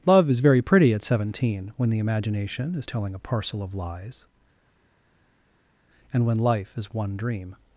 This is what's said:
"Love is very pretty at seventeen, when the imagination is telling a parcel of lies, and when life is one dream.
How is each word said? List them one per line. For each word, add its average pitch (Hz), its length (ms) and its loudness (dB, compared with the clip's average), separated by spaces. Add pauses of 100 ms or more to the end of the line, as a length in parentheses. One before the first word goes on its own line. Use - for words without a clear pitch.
"Love 180 240 6
is 120 80 2
very 127 240 6
pretty 160 320 6
at 104 80 -4
seventeen, 104 720 -2
when 117 140 0
the 110 80 0
imagination 110 760 -4
is 139 120 -8
telling 101 280 -6
a 95 60 -12
parcel 107 420 -6
of 95 140 -8
lies, 90 520 -10 (1800)
and 120 140 2
when 113 140 0
life 113 360 0
is 110 160 -8
one 101 240 -6
dream. 101 380 -8 (220)